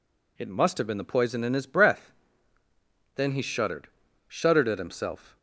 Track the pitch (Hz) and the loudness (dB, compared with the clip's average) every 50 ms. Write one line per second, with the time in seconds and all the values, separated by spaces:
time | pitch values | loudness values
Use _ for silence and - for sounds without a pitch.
0 | _ _ _ _ _ _ _ _ 123 104 92 104 151 - - - 120 104 107 101 | _ _ _ _ _ _ _ _ -12 -8 0 0 0 0 2 -2 -4 -4 -4 -6
1 | 92 - - 127 120 120 123 117 117 120 127 139 127 - - 180 208 175 107 - | -6 -2 0 0 0 0 -2 -4 -2 -2 -2 -4 -4 -2 4 4 4 4 4 0
2 | - - _ _ _ _ _ _ _ _ _ _ _ _ _ _ _ _ _ _ | -8 -20 _ _ _ _ _ _ _ _ _ _ _ _ _ _ _ _ _ _
3 | _ _ _ - 135 139 135 139 120 - - - 110 95 85 71 - _ _ _ | _ _ _ -4 -2 -2 -2 -4 -4 -4 -2 -2 -2 -2 -4 -8 -10 _ _ _
4 | _ _ _ _ _ _ - - - 165 165 156 127 113 104 92 92 80 - - | _ _ _ _ _ _ -10 0 2 4 4 4 4 2 -2 -4 -6 -10 -8 -8
5 | 107 90 78 - - - _ _ | -6 -8 -8 -10 -16 -20 _ _